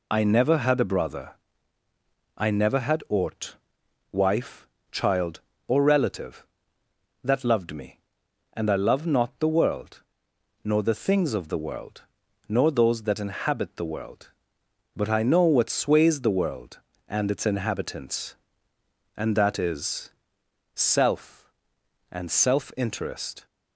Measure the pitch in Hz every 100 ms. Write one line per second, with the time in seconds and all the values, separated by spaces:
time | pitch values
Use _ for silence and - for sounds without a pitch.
0 | _ 110 107 110 127 156 123 127 101 95
1 | 80 71 65 - _ _ _ _ _ _
2 | _ _ _ - 107 104 107 131 120 160
3 | - 104 87 _ - - _ _ _ _
4 | _ 95 95 110 127 - _ _ _ -
5 | 110 92 87 82 _ _ - 135 143 147
6 | 110 - 65 - _ _ _ _ _ _
7 | _ _ 123 135 120 110 85 78 65 _
8 | _ _ _ _ _ - 107 98 101 135
9 | 165 139 120 _ 156 160 127 69 62 -
10 | _ _ _ _ _ _ 104 107 104 107
11 | - 196 165 107 78 85 76 60 55 -
12 | _ _ _ _ - 110 156 131 117 117
13 | 110 101 101 - - 135 98 - 82 76
14 | 60 - - _ _ _ _ _ _ -
15 | 104 110 113 170 170 139 113 - - 151
16 | 165 147 120 92 80 65 62 - _ _
17 | _ 107 104 101 110 101 101 95 90 80
18 | 67 - - - _ _ _ _ _ _
19 | _ - 113 107 104 101 87 76 - -
20 | - _ _ _ _ _ _ - - -
21 | 127 90 - - _ _ _ _ _ _
22 | _ 90 90 - 123 139 - - 117 -
23 | 76 64 - - _ _ _